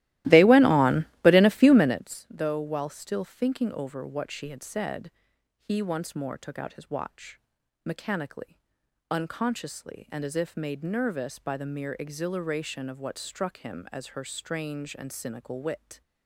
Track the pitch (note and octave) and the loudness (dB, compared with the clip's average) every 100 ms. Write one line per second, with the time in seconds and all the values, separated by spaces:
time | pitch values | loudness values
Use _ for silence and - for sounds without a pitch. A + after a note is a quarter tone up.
0 | _ _ - E3 G3+ C4 B3+ D#3 C3 D3 | _ _ 8 10 10 8 8 6 4 2
1 | - _ E3+ F3+ G#3 - C4+ C4 C#3+ A2 | -4 _ 8 8 6 8 8 8 6 0
2 | - - - D#3 D#3 D3+ D3+ D3+ D3 - | -8 -18 -18 -6 -6 -4 -6 -6 -8 -12
3 | - G3+ F#3 _ B3+ C4 A#3 - C3+ C3+ | -8 -8 -8 _ -4 -2 -4 -4 -8 -8
4 | C#3 C#3 - - C#3+ C3+ - G#3+ F3+ - | -8 -8 -8 -10 -12 -14 -10 -6 -6 -8
5 | - _ _ _ _ _ - G#3 G3 E3 | -12 _ _ _ _ _ -4 -4 -2 -4
6 | F3 D3+ C3+ - - - C#3 - - C#3+ | -6 -8 -8 -10 -12 -10 -12 -12 -10 -8
7 | - _ - - _ _ _ _ D#3+ E3 | -8 _ -20 -20 _ _ _ _ -10 -8
8 | - F#3+ C#3+ - - _ _ _ _ _ | -4 -4 -6 -12 -16 _ _ _ _ _
9 | _ E3 E3 - A#3 A#3 D3 - - - | _ -4 -4 -4 -4 -4 -10 -14 -16 -18
10 | - D3+ C#3+ D#3+ E3+ - D3+ C#3 D#3+ A3 | -12 -8 -4 -4 -4 -6 -8 -6 -6 -4
11 | B3 D#3 B2+ - - C#3 C#3+ C#3+ C#3 - | -4 -6 -8 -8 -8 -8 -8 -8 -8 -8
12 | D3 D3 E3+ F#3 E3 D3+ D#3 - C3 C3+ | -10 -6 -6 -4 -4 -6 -6 -10 -10 -10
13 | C3+ - - - F#3 - A#2 E2+ - C3+ | -10 -10 -14 -6 -8 -6 -12 -12 -12 -14
14 | - - C3+ - - E3 D3+ D3 C#3+ - | -12 -14 -12 -14 -10 -8 -8 -10 -12 -12
15 | - - B2+ A#2 - B2+ D3+ C3+ _ - | -14 -10 -10 -12 -12 -8 -8 -10 _ -20
16 | _ _ | _ _